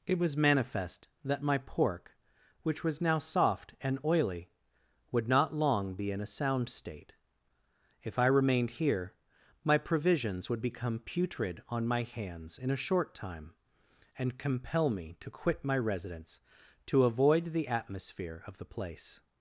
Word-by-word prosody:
It 185 -1 +2
was 170 -4 +1
manifest 130 - +2 0.2
that 140 0 -1
my 145 -1 +3
pork, 110 -7 -2 0.5
which 155 -1 -2
was 160 -1 -1
now 160 -2 +3
soft 160 +1 +1
and 135 0 -1
oily, 95 - +1 0.6
would 115 -2 +1
not 135 +5 +4
long 120 -11 +1
be 100 +1 -3
in 100 +1 -4
a 105 - -5
sound 130 +2 0
state. 80 -10 -8 0.9
If - - -7
I 125 - +6
remained 130 -3 +5
here, 120 - -1 0.5
my 150 -1 +7
provisions 150 - +1
would 120 -2 -1
become 120 -1 -3
putrid 120 - -3
on 115 -1 -2
my 120 0 +1
hands 90 -9 -8
in 130 +1 -2
a 135 - +1
short 175 +4 +1
time, 85 -5 -11 0.6
and 130 0 -2
compel 145 +3 0
me 85 -5 -6
to - - -11
quit 170 -4 -2
my 135 -1 +2
residence 90 -7 -4 0.5
to 130 -2 +6
avoid 145 +8 +5
the 160 -4 -2
atmosphere 95 -7 -5
of - - -14
the - - -10
place. - - -8
125 Hz, 155 wpm, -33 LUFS, 100-150 Hz, 0.9 s, my